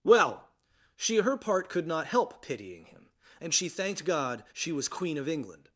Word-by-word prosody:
Well! 455 +1 +6 0.5
She 225 -1 +1
her 260 +6 +4
part 190 -5 0
could 175 -2 -2
not 160 -1 -2
help 245 0 +1
pitying 90 -7 -10
him, - - -26 0.3
and 165 -2 -3
she 180 - +5
thanked 195 +1 -3
God 130 - -1
she 165 - -3
was 140 -4 -1
Queen 170 -5 -4
of 140 +2 -4
England. 155 -5 -6
170 Hz, 190 wpm, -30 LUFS, 145-195 Hz, 0.5 s, Well